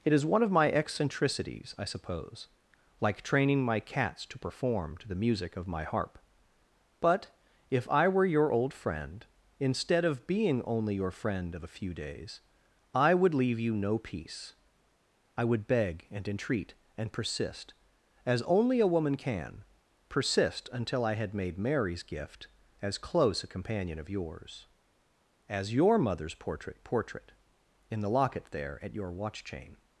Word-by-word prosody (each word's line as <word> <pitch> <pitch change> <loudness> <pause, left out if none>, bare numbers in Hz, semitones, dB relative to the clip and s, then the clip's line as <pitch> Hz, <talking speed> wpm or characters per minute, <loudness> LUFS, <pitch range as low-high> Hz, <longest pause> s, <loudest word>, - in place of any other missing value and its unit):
It 155 - +4
is 150 -1 +6
one 215 +8 +5
of 235 -4 +4
my 160 -4 +7
eccentricities, 145 -2 -1
I - - -5
suppose - - -8 0.6
like - - +1
training 140 -1 +4
my 115 -3 +2
cats - - -3
to - - -12
perform 100 -12 -3
to 90 - -17
the 95 - -6
music 100 -4 0
of 90 - -7
my 80 -3 -4
harp. - - -3 0.8
But, - - +3 0.4
if 130 -2 +1
I 145 +4 +6
were 190 0 +5
your 150 -3 +4
old 125 +5 +2
friend, 75 -4 -6 0.3
instead 140 +6 +2
of 145 -8 -1
being 180 - +2
only 110 -2 0
your 95 -1 -1
friend 95 -2 -4
of 85 - -11
a 85 - -14
few 95 -5 -7
days, 75 -2 -11 0.5
I 155 +5 +7
would 185 -1 +6
leave 125 -4 +3
you 115 -1 0
no 105 +1 +1
peace - - -10 0.8
I 115 - 0
would 115 -3 +2
beg 105 -9 +1
and 100 -1 -8
entreat 100 0 -3 0.2
and - - -5
persist, - - -4 0.5
as 125 -1 +2
only 230 - +5
a 195 -6 +5
woman 150 -4 +3
can 125 - -6 0.4
persist - - +2
until 125 +1 -2
I 110 -1 +1
had 110 -2 -4
made 90 -5 -4
Mary's 105 - 0
gift - - -11 0.3
as 100 0 -2
close - - +2
a - - -12
companion 95 -4 -5
of 80 +3 -11
yours, 90 -6 -8 0.8
as 100 +2 -3
your 190 - +7
mother's 80 - -1
portrait - - -9
portrait - - -4 0.6
in 110 -1 -4
the 100 - -2
locket 135 +3 +1
there 70 0 -6
at - - -9
your 100 -4 -6
watch 105 +4 -7
chain. - - -13
115 Hz, 160 wpm, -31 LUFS, 95-145 Hz, 0.8 s, my